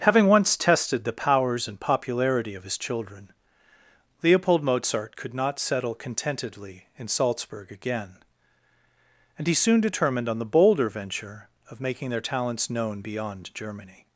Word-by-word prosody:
Having 215 0 +7
once 205 0 +6
tested 165 - +2
the 115 0 -4
powers 125 -3 +1
and 100 -3 -13
popularity 125 -4 -1
of 95 - -14
his 95 - -2
children, 100 -6 -7 0.9
Leopold 180 -1 +4
Mozart 125 -4 0
could 130 -1 -11
not 140 +2 -2
settle 125 -3 -1
contentedly 110 - -7
in 120 - -12
Salzburg 105 -4 -1
again, 105 -1 -6 1.2
and 155 - -7
he 170 - +2
soon 225 +7 +6
determined 145 - 0
on 115 0 -3
the 115 - -5
bolder 165 - +5
venture 105 +1 -9 0.2
of - - -17
making 130 +1 -5
their 115 -1 -2
talents 120 -1 -2
known 110 -4 -5
beyond 105 -3 -9
Germany. 100 -3 -13
120 Hz, 145 wpm, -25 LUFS, 105-140 Hz, 1.2 s, Having